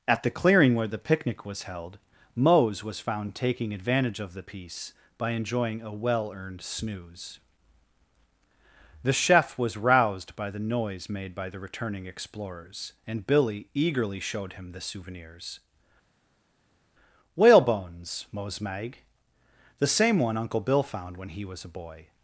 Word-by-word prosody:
At - - +3
the - - +1
clearing 175 -9 +6
where 115 -1 -1
the 110 +1 -6
picnic 155 -9 -1
was 100 -1 -7
held, 90 0 -11 0.4
Mose 125 - +5
was 110 -4 -7
found 105 -3 -5
taking 120 -4 -2
advantage 120 +3 0
of 100 -4 -9
the 95 -1 -11
peace 90 -2 -11 0.2
by 115 0 -3
enjoying 115 0 -3
a 110 -1 -10
well 110 0 -2
earned 95 -2 -12
snooze. 90 -6 -8 1.6
The 135 - +2
chef 170 +3 +5
was 120 -3 -2
roused 110 -5 +3
by 105 -1 -6
the 105 - -10
noise 105 -4 -4
made 95 -3 -8
by 95 0 -7
the 95 - -12
returning 100 0 -8
explorers 90 -1 -10
and 110 -2 -7
Billy 125 -8 +2
eagerly 130 - -1
showed 100 -3 -6
him 90 -1 -14
the 95 - -13
souvenirs. 90 -4 -10 1.8
"Whale 220 +3 +11
bones, 90 -8 -4
Mose 100 -1 -7
mag 105 +4 -8 0.8
the 145 - +2
same 215 - +5
one 115 -5 0
Uncle 115 0 -3
Bill 140 +2 +3
found 90 -9 -10
when 95 +1 -12
he 100 0 -9
was 95 -2 -11
a - - -14
boy." 80 -2 -14
105 Hz, 150 wpm, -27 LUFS, 95-120 Hz, 1.8 s, Whale